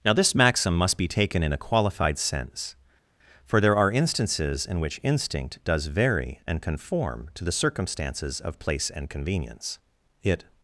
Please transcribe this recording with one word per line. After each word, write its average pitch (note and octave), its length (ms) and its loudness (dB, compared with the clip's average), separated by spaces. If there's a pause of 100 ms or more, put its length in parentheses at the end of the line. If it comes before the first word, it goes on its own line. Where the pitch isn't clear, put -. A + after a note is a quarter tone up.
Now G#2+ 100 4
this F#3+ 200 4
maxim A#2+ 420 4
must F2+ 220 2
be F2+ 100 -2
taken G2 360 2
in D2 100 0
a D2 40 -2
qualified F#2 600 0
sense; - 580 -6 (680)
for A2 160 4
there G#2 160 6
are G2+ 140 6
instances G2+ 760 0
in F2+ 120 -2
which D#2+ 240 -2
instinct G2+ 600 -2
does D#2 220 0
vary D#2 600 0
and E2 160 -2
conform D#2 720 -4
to - 100 -10
the F2 60 -2
circumstances D#2 920 -4
of - 200 -8
place - 280 -4
and C#2 220 -10
convenience. C#2+ 720 -6 (420)
It F3+ 220 0 (200)